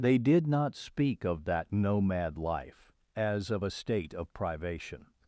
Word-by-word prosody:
They 125 +1 +7
did 150 +6 +6
not 145 -1 +2
speak 140 -6 -1
of 85 -4 -2
that 85 -2 -1
nomad 100 -5 +2
life 80 +1 -5 0.2
as 105 -2 -1
of 100 -2 0
a 100 - 0
state 100 -4 -3
of - - -8
privation. 85 +1 -6
100 Hz, 160 wpm, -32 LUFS, 85-125 Hz, 0.2 s, They